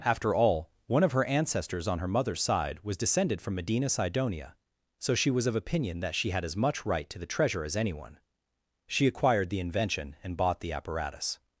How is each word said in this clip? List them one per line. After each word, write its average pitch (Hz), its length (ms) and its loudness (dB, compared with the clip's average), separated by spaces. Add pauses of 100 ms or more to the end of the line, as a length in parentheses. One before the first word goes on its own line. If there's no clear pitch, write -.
After 113 300 2
all, 87 380 2 (160)
one 131 160 4
of 175 80 2
her 131 140 2
ancestors 98 640 0
on 90 120 0
her 90 80 -2
mother's 107 340 0
side 76 420 0
was 101 140 -4
descended 120 420 2
from - 140 -6
Medina 110 340 0
Sidonia, 95 680 -2 (420)
so - 160 0
she 120 160 2
was 123 160 2
of 117 100 2
opinion 107 440 -2
that 87 160 -4
she - 160 -2
had 92 120 0
as 82 120 -4
much 123 320 0
right 82 220 0
to - 100 -12
the 85 80 -8
treasure 123 360 0
as 78 120 -4
anyone. 78 440 -4 (680)
She - 180 2
acquired 113 460 2
the 98 80 -2
invention 87 640 -2
and 90 140 -6
bought 90 220 2
the 82 140 -6
apparatus. 76 680 -4 (200)